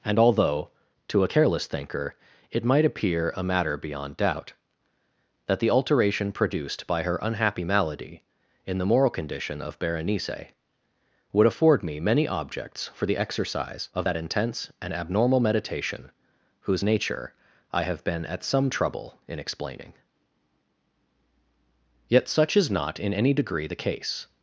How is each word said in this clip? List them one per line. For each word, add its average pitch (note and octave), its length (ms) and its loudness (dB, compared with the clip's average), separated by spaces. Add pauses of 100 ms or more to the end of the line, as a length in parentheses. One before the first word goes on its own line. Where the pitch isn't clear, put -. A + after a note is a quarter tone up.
And G#2 140 2
although, G2 520 4 (400)
to G2 140 4
a F2+ 60 2
careless C3+ 400 2
thinker, C#2+ 480 -6 (360)
it A#2 120 -2
might C#3 220 4
appear E2+ 500 0
a F#2 80 -4
matter F2 340 0
beyond C#2+ 400 -8
doubt, D#2 360 -2 (920)
that G2 140 0
the A2+ 100 2
alteration G#2+ 640 2
produced F2 540 -4
by E2 180 -2
her F2 180 0
unhappy G#2+ 420 -2
malady, E2+ 580 -2 (440)
in F#2+ 120 -2
the F#2 80 0
moral B2 240 4
condition D2 520 -6
of D2 180 -10
Berenice, E2+ 500 -2 (1000)
would G#2+ 140 6
afford C3+ 380 4
me D2+ 160 -6
many A#2 280 2
objects - 680 -8
for - 120 -4
the G2 120 0
exercise - 760 -4
of F2+ 120 -2
that F2 140 0
intense G#2+ 540 -4 (100)
and F2+ 120 -6
abnormal G2+ 480 2
meditation G#2+ 680 -2 (500)
whose F#2+ 240 0
nature G2+ 520 0 (380)
I F2 120 0
have E2+ 200 -4
been E2 220 -2
at E2 180 -8
some C3+ 260 2
trouble - 480 -4 (100)
in D2+ 120 -6
explaining, - 540 -10 (2250)
yet - 200 6
such - 280 2
is F3 140 4
not D#2+ 300 0
in G2+ 140 -2
any A#2+ 200 4
degree F#2 340 0
the F2+ 80 -4
case. - 520 -6 (140)